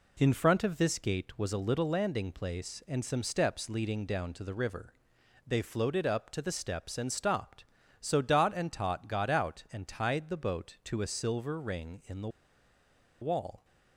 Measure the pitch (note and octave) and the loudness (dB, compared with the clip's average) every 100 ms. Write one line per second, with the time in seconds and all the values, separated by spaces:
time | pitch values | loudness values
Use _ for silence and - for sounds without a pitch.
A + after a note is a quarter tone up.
0 | _ - C#3 B2 D#3+ F#3 G#3 D#3+ E3 - | _ 4 4 8 6 6 2 2 0 2
1 | A2 F#2+ - - G2+ G2+ G2 C#3+ D#3+ E3+ | 0 0 -2 -4 -2 0 2 2 2 2
2 | G#3 A#2+ F#2+ - F#2 F2 - - - C3 | 0 0 -4 -4 -4 -4 -6 -12 -6 -4
3 | - B2+ A2 - C#3 - - A2 A2 G#2+ | -2 -2 0 2 2 0 -4 -2 0 -2
4 | G2 G2 F2 E2+ G2 F#2+ A#2+ - - _ | -2 -2 -2 -6 -6 -2 -2 -4 -12 _
5 | _ _ _ - - A#2+ - A2+ A#2+ F#3 | _ _ _ -20 -2 0 0 0 2 2
6 | D#3 A2 - - D3+ - - E2+ - - | 2 0 -2 -6 -4 -4 -4 -6 -6 -4
7 | B2 - G3+ E3+ - - - _ _ _ | -4 -2 0 0 -4 -20 -20 _ _ _
8 | - D3 B2+ D3+ F3 F3+ E3+ - F#2+ E2+ | 2 2 6 6 6 2 -4 0 0 0
9 | A2 G#2 G#2 D3+ F2 - - G#2+ F#2 - | -2 0 2 2 2 -4 -12 -10 -10 -2
10 | A2+ D3 D#3 F3 A#2 E2+ - - - A#2 | 0 0 -2 -2 0 -2 -6 -16 -4 -2
11 | G2+ - A#2 A#2+ B2+ D#3+ B2 F2+ D#2+ F#2+ | -2 -2 0 -2 -2 -6 -4 -4 -6 -12
12 | - F#2 G#2+ - _ _ _ _ _ _ | -10 -6 -6 -10 _ _ _ _ _ _
13 | _ _ C3 E3 - - _ _ _ | _ _ -4 -2 -4 -14 _ _ _